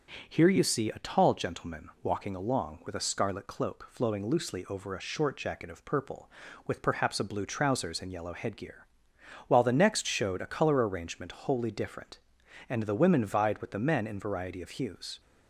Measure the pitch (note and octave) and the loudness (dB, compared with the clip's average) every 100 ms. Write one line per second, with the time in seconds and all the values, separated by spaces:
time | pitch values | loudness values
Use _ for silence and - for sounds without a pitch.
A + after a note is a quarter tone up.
0 | - - - - E3+ F#3 D#3 - G#2+ - | -16 -18 -4 6 6 8 4 2 -2 -4
1 | - - E3+ G#2+ F#2 F2 E2+ D#2+ - _ | 0 4 6 4 -4 -6 -10 -10 -14 _
2 | F#2+ F2 G#2 F#2 G2+ C3 D#2+ D#2 - G2 | -2 -2 -2 -6 -2 -2 -2 -8 -10 -4
3 | - - G2+ F#2+ - - A#2 - - - | -4 0 0 0 -10 -4 -4 -4 -20 -2
4 | A#2 G#2 G2+ E3 - F#2 F2+ G2 G2 F#2 | -2 0 0 0 -2 -8 -6 -8 -6 -8
5 | - - D3 - G2 E2 F2 E2 - C#3+ | -6 -2 -2 -2 -8 -6 -12 -14 -4 -4
6 | - - - - - - - B2 - - | -2 -14 -14 -20 -18 -12 -6 0 0 2
7 | B2 - G#2+ G#2 G2 - C#3+ C3 E2+ E2 | 0 0 -4 -4 -6 0 0 0 -2 -6
8 | F#2 F2 F2 E2+ A#2 - - - - _ | -8 -8 -8 -6 -6 -6 -14 -14 -20 _
9 | _ _ - - - B2+ A#2+ B2+ G#3 - | _ _ -20 -20 4 6 6 6 6 4
10 | - - G#2 F#2 - - D#3 C#3+ A2 F#2 | -2 -2 0 -2 -6 2 4 4 2 0
11 | E2 - F2 - - B2+ A#2 G#2 G2+ - | -6 -10 -12 -8 -2 0 0 -2 -6 -6
12 | - - _ _ _ - - B2 G#2+ G#2 | -16 -20 _ _ _ -20 -6 -4 0 4
13 | F3+ D#3 G#2 G#2+ G#2+ G#2 - G2+ C3+ D3 | 6 6 4 2 2 0 -6 -2 0 0
14 | G#2+ G2+ G#2+ F#2 F#2 F2+ E2+ - A#2+ E2+ | -2 -6 -4 -4 -6 -8 -10 -6 -6 -6
15 | - - _ _ | -12 -14 _ _